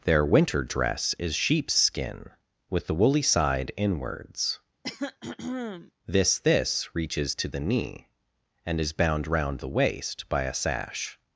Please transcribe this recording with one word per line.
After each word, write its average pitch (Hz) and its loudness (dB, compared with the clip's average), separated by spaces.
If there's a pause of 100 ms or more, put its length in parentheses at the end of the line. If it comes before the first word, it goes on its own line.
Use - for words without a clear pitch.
Their 78 4
winter 85 4
dress 62 -2
is 82 -2
sheep's - 0
skin, 50 -2 (400)
with 87 0
the 80 0
woolly 135 4
side 69 2
inwards: 76 -2 (1500)
this 92 2
this - 2
reaches 78 -2
to - -4
the 71 -4
knee, 76 -2 (580)
and 82 0
is 78 0
bound 78 2
round 73 0
the 67 -6
waist - -2
by 69 2
a 65 -2
sash. - -4 (160)